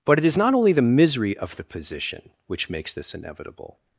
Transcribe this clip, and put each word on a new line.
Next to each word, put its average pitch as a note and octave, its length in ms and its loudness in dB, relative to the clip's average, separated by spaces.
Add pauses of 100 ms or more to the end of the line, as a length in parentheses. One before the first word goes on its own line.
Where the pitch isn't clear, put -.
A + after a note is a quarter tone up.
But D3 120 6
it D#3 80 0
is D#3+ 140 4
not A#3+ 160 2
only A3+ 180 4
the D3 100 4
misery B2 560 2
of - 180 -10
the - 80 -14
position D#2 680 -12 (180)
which - 220 -6
makes D#2+ 240 -8
this - 200 -10
inevitable. - 680 -16 (180)